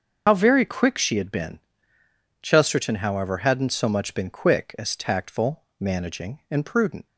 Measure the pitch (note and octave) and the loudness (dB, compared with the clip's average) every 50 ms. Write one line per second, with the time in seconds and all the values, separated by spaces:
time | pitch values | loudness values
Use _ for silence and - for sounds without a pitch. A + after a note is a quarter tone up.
0 | _ _ _ _ _ G#3+ G#3+ F3+ G3 A#3 C4+ C4+ A#3 - - - - C4+ - - | _ _ _ _ _ 2 4 6 4 4 6 4 2 0 0 0 0 0 2 0
1 | - - A#2 G#2 F#2 F#2+ - F#2+ D#2+ D#2+ - - _ _ _ _ _ _ _ _ | -4 -2 0 -2 -2 -2 -4 -6 -6 -6 -12 -16 _ _ _ _ _ _ _ _
2 | _ _ _ _ _ _ _ _ - - - D#3+ C#3+ - - C3+ - - A2+ G2 | _ _ _ _ _ _ _ _ -2 4 4 4 4 4 -2 -2 -2 -2 -4 -2
3 | F#2+ G#2 G2 G2 F#2+ F#2 F#2+ F2+ G2 C3+ C3 C3 C3+ B2 - - - A2+ G#2 G2+ | -2 -2 -2 -2 -2 -2 -4 0 2 0 2 2 0 -4 -2 -2 -2 0 0 -2
4 | G2 - - - F#2 F#2 - - - F3+ C#3 E2 - - - - G#2 - - - | -2 -4 -6 -6 -6 -6 -10 0 2 2 2 2 -2 -8 -14 -10 -8 -8 -8 -6
5 | - - G#2 F#2 - - _ - A2 C3 D#3 _ _ _ _ _ G2 G2 F#2 F2+ | -4 -2 -2 -2 -4 -6 _ -2 -2 -2 -2 _ _ _ _ _ -4 -4 -2 -2
6 | F2+ F2 - - E2+ F#2+ C3 - _ _ D#3 D3 D3 - - A#3 A3+ E3 - - | -4 -6 -8 -10 -10 -10 -12 -14 _ _ -6 -4 -4 -2 -2 -2 -2 -2 -6 -12
7 | - _ _ | -16 _ _